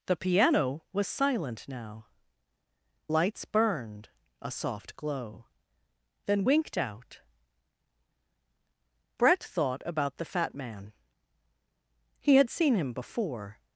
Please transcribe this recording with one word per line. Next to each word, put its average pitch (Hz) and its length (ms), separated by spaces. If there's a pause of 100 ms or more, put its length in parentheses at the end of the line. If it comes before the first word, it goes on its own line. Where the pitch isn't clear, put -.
The 180 100
piano 180 680 (100)
was 196 140
silent 190 600
now. 113 400 (1000)
Lights 160 360
burned, 131 640 (300)
a 123 120
soft - 440
glow, 123 500 (800)
then 202 200
winked 294 340
out. 117 440 (2000)
Brett 285 260
thought 135 420
about 151 320
the 156 80
fat 170 280
man. 104 400 (1300)
He 285 160
had 269 140
seen 294 260
him 143 160
before 123 720 (140)